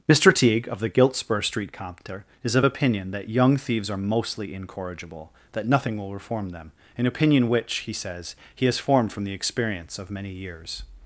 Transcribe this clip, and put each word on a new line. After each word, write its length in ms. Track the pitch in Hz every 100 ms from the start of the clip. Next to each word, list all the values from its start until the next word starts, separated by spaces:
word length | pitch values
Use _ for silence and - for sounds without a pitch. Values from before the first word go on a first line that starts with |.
| -
Mister 240 | 147 196
Teague, 380 | 180 123 110 120
of 120 | 98
the 100 | 107
Giltspur 540 | 127 131 - - 107
street 300 | - - 98
Compter, 500 | - 92 87 - 98 - _
is 140 | 123 123
of 100 |
opinion 460 | 135 - 135 104 92
that 180 | 101 101
young 280 | 117 127 139
thieves 320 | - 113 101
are 80 | 98
mostly 560 | 101 113 110 - 101
incorrigible, 760 | 92 92 - 90 87 85 80 78 _ _
that 140 | - 107
nothing 300 | 135 120 107
will 140 | 98
reform 400 | 98 - 113 95
them; 200 | 87 80 _ _ -
an 100 | 123
opinion 420 | 123 156 143 120
which, 280 | 117 - -
he 160 | -
says, 420 | 107 98 90 87 - -
he 120 | - 127
has 120 | -
formed 340 | - 139 107
from 120 | -
the 100 | 101
experience 640 | 98 - - 113 92 82 -
of 140 | 92
many 220 | 101 98
years. 520 | 92 92 82 82 - - -